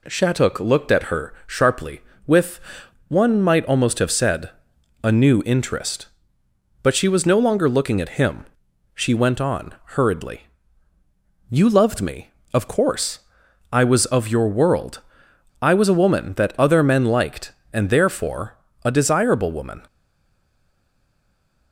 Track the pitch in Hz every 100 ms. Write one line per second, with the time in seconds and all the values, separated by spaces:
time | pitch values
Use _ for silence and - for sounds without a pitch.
0 | - - 175 180 110 - 104 143 - 98
1 | - 80 - - - - 127 123 78 71
2 | _ _ - 165 175 - - - - _
3 | _ 165 233 220 185 165 - 135 120 -
4 | 90 - 120 82 85 _ _ _ _ _
5 | 113 110 139 117 - 127 - - - -
6 | - _ _ _ _ _ _ _ - -
7 | 190 185 170 202 240 208 156 127 139 104
8 | 80 - 123 65 - _ _ _ _ -
9 | - 117 123 123 139 98 - - - -
10 | 120 82 62 58 _ _ _ _ _ _
11 | _ _ _ _ _ 127 220 196 220 -
12 | 87 67 - _ _ 123 - - 269 -
13 | - - _ _ _ _ _ 123 123 123
14 | - 127 110 117 110 101 170 98 64 -
15 | _ _ _ _ _ _ 147 185 202 175
16 | 190 110 - 92 101 - 143 165 143 135
17 | 120 120 80 - - _ _ 113 101 127
18 | 185 - 80 64 - _ _ _ 120 135
19 | 143 160 240 143 90 78 65 52 - _
20 | _ _ _ _ _ _ _ _ _ _
21 | _ _ _ _ _ _ _